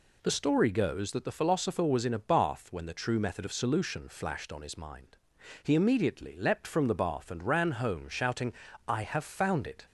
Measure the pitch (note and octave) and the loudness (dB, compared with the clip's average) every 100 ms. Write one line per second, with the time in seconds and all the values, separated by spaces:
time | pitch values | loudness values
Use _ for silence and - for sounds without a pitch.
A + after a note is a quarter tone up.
0 | _ _ - - C#4+ C#4 C#3 F#2+ F#2 C#2+ | _ _ -2 0 2 4 4 4 2 0
1 | G2+ B2+ B2+ - D#3+ F3+ - - E3 B2+ | -4 -4 -6 -2 2 2 0 0 2 2
2 | A#2+ A2+ - E3 E2+ - - F2 E2 E2 | 2 -2 4 4 4 0 -8 -8 -6 -6
3 | - A2+ G2+ - F#2+ - B2 D#3+ F3 - | 0 2 0 -2 -6 -2 2 2 0 -6
4 | C2+ - E2 D2 - D#2 D2 - D#2 C2 | -12 -8 -6 -6 -8 -10 -10 -10 -10 -12
5 | B1+ - _ _ - - - D#3 G#3 C4 | -18 -20 _ _ -20 -8 2 4 6 4
6 | C#3 - - D2+ B2 A3 - E3 C3 F#2+ | 2 -2 -14 -2 0 0 0 2 2 2
7 | F2+ C#2+ - E2+ F#2 D#3+ E3+ A2 B2 E2 | 0 -2 -8 -6 0 0 0 0 -2 -4
8 | C#2+ - B2+ B2+ B2 - - - - A2 | -6 -2 -2 -2 -6 -6 -20 -12 -6 -4
9 | G#2 D3+ - - F#3+ E3+ F2+ - - | -2 -4 -6 -2 0 0 -2 -12 -20